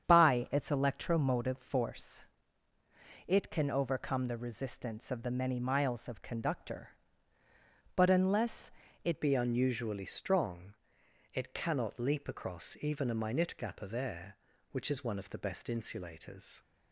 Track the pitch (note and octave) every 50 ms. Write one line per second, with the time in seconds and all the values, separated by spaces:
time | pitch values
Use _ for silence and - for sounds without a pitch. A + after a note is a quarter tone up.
0 | _ - F3 E3+ E3 D3 B2+ B2 A#2+ - - C#3+ - - D3 C3+ C#3 C#3 - -
1 | - - E3+ D#3+ C#3+ C3+ B2+ A#2+ A2+ B2+ B2+ - - - - C3 A#2 A#2+ A#2+ -
2 | - - - - - _ _ _ _ _ _ _ _ _ _ _ _ _ _ -
3 | - - - - - - F3+ G3+ - - - E3+ D3 C#3+ A#2 C#3 C3+ B2 C3+ B2
4 | - - C#3 B2+ B2+ A#2+ A#2+ A2+ A#2+ A#2+ A2+ - - B2 - - - A#2+ A2 A2
5 | - - C3 A#2 A#2 B2 B2 B2+ B2+ C3 B2+ B2 B2 B2+ C3+ C#3+ C#3+ C3 B2 A#2+
6 | - - A2+ - - - B2 A#2 G#2+ C3 F3+ - - - A2 F#2 - - - _
7 | _ _ _ _ _ _ _ _ _ _ _ - _ _ _ _ _ - - -
8 | F3+ F3+ F#3 F#3 F#3 F#3+ G3 G#3 A#3 A#3 - - - - - - - - - _
9 | _ E3+ D#3+ - - D3 C#3 B2+ B2 B2 A#2+ A#2+ B2+ C3 A#2+ A2 A#2+ A2 G#2+ G2
10 | F#2+ - - - - - F#3+ F3+ C3 F#2+ F2 F2 F2+ G2+ G2+ _ _ _ _ _
11 | _ _ _ _ _ _ - C3+ A#2+ - _ - - F3 D#3 C3+ A#2 G2+ - -
12 | A#2+ C3+ D3+ D3 - - - - - F#2+ F2+ E2+ - - - - - D3+ D3+ -
13 | C#3 A#2+ A#2 A2 A2 A2 A2+ D3 E3+ - - - - G2 - - G#2+ F#2+ A2 A#2+
14 | C3+ A#2+ F2 E2+ F#2 G2+ - _ _ _ _ _ _ _ - C3+ - - C#3+ C3+
15 | - A#2+ G#2 G2 F#2+ - - G2+ - G2 E2+ - - - A#2 A#2 G#2+ - - G#2
16 | F2+ E2+ E2 D#2 - - G2 G2 - - - - _ _ _ _ _ _